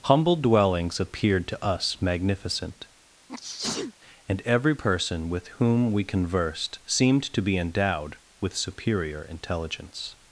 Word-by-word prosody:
Humble 160 +6 +6
dwellings 100 - +3
appeared 95 -1 +1
to - - -7
us - - 0
magnificent; 95 +2 -2 1.4
and 95 -1 -2
every 120 +6 +3
person 90 - -1
with 90 +1 -5
whom 120 -1 +4
we 105 0 +2
conversed 90 -4 -2
seemed 135 +1 +5
to - - +1
be 95 -1 +1
endowed 85 -3 -1 0.2
with - - -4
superior 80 -9 -2
intelligence. 80 -1 -7
95 Hz, 115 wpm, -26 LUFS, 85-115 Hz, 1.4 s, Humble